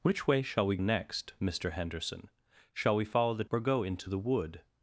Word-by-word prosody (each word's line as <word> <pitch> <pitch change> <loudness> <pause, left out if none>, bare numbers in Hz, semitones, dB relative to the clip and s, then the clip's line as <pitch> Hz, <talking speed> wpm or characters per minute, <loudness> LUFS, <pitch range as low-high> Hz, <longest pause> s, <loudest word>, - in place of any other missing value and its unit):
Which 190 +4 +2
way 135 -2 +5
shall 115 -6 +1
we 100 0 +1
next, 100 0 -1
Mister 90 -2 -1
Henderson 85 -1 -5 0.4
shall 105 -1 +3
we 105 - +1
follow 115 +1 +2
the 110 0 -2
or 115 - +1
go 130 +1 +2
into 95 -1 -5
the 95 0 -2
wood?" 90 -7 -1
105 Hz, 200 wpm, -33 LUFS, 90-120 Hz, 0.4 s, way